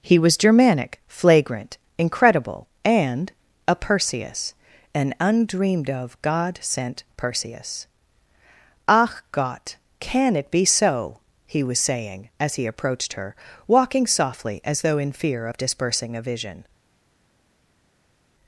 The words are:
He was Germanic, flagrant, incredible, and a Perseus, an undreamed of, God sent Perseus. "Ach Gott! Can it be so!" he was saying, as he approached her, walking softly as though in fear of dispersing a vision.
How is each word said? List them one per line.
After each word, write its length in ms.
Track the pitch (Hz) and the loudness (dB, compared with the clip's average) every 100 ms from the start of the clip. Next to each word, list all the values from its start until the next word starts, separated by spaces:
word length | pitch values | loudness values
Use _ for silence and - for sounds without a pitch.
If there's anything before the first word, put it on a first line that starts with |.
He 160 | - 175 | 6 6
was 200 | 165 - | 6 4
Germanic, 600 | 214 226 254 151 123 - _ | 6 6 6 4 -2 -12 _
flagrant, 680 | - 175 160 143 113 101 - _ - | 2 6 6 4 -8 -10 -20 _ -4
incredible, 680 | 165 - 247 170 117 - - _ | -4 4 4 4 -2 -12 -16 _
and 480 | 208 226 139 123 185 _ _ _ - | 0 2 0 -4 -6 _ _ _ -2
a 80 | |
Perseus, 800 | 175 - 196 - 120 95 - - _ _ _ _ | -2 0 0 0 -6 -8 -10 -10 _ _ _ _
an 180 | 147 139 - | -2 -2 0
undreamed 680 | 185 226 220 185 196 180 135 | 2 2 0 0 0 0 -2
of, 300 | 131 123 - | -4 -8 -6
God 340 | 151 160 175 170 | -2 -2 -2 -6
sent 400 | - - 123 - - - | -6 -4 -6 -8 -16 -8
Perseus. 680 | 123 120 - 113 - - - _ _ _ _ _ _ _ _ _ - | -6 -6 -8 -12 -12 -12 -14 _ _ _ _ _ _ _ _ _ 2
"Ach 340 | 214 233 - _ | 4 4 -2 _
Gott! 440 | - 131 123 - - _ _ | -4 -4 -6 -16 -18 _ _
Can 360 | - 254 269 | -4 0 0
it 140 | 165 - | 0 0
be 160 | 170 | 0
so!" 540 | 185 - 202 127 87 - _ _ | 2 2 2 0 -6 -12 _ _
he 160 | _ 151 | _ -4
was 180 | 131 120 | -2 -2
saying, 500 | - 127 104 92 110 _ | -2 -4 -6 -14 -18 _
as 160 | 147 | -4
he 100 | - | -2
approached 480 | 113 - 135 127 - | -6 -4 -4 -4 -8
her, 220 | - 98 - - - - | -8 -12 -14 -20 -18 2
walking 400 | 247 254 269 240 | 2 4 -2 0
softly 540 | - 139 120 113 101 | 0 -2 -4 -10 -8
as 200 | - 147 | -6 -2
though 160 | 160 147 | 0 0
in 120 | 143 | -2
fear 380 | - 160 123 113 | -4 -4 -4 -6
of 100 | - | -6
dispersing 580 | 127 - 123 - 117 | -8 -4 -4 -4 -6
a 60 | 117 | -10
vision. 460 | 120 117 110 87 - _ _ _ _ _ _ _ _ _ _ _ _ _ _ _ _ _ | -8 -8 -10 -14 -20 _ _ _ _ _ _ _ _ _ _ _ _ _ _ _ _ _